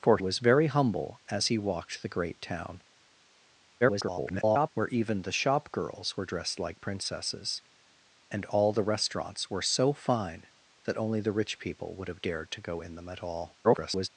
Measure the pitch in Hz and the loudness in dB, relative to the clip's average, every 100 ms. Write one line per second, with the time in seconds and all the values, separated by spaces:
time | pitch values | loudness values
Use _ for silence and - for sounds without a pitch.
0 | - 107 95 92 120 135 156 143 131 90 | 6 6 4 2 4 6 6 4 2 0
1 | 71 - - 104 - 113 101 85 - - | -4 -10 -6 -2 0 0 0 -2 -6 -10
2 | 104 - 85 - - 87 - 92 _ _ | -6 -2 -4 -6 -8 -8 -8 -12 _ _
3 | _ _ _ _ _ _ _ _ 120 101 | _ _ _ _ _ _ _ _ 4 4
4 | 95 90 69 95 107 110 151 - 107 123 | -2 -2 -2 2 4 4 4 0 0 0
5 | 110 101 92 - 139 143 - - 78 - | 0 -2 0 0 2 2 0 -4 -4 -4
6 | - - 95 87 87 - 85 - - 98 | -6 -6 -4 -4 -4 -4 -6 -6 -8 -6
7 | - 82 - 101 98 - _ _ _ _ | -6 -6 -6 -6 -8 -8 _ _ _ _
8 | _ _ _ 104 95 104 104 110 101 107 | _ _ _ -6 0 4 4 4 2 0
9 | - - 87 92 - 95 - - 131 143 | 0 -2 -6 -8 -6 -4 -2 2 2 2
10 | - 120 92 82 - _ _ _ - - | 0 2 0 -8 -18 _ _ _ -6 -2
11 | 110 110 107 101 104 - - 80 85 87 | 0 0 0 0 -2 -4 -8 -6 -10 -8
12 | 92 87 95 82 82 - 95 85 85 82 | -10 -6 -4 -4 -6 -10 -6 -8 -8 -12
13 | 87 90 87 82 80 _ 110 120 80 92 | -10 -8 -6 -6 -8 _ 4 4 2 -4
14 | 95 | -2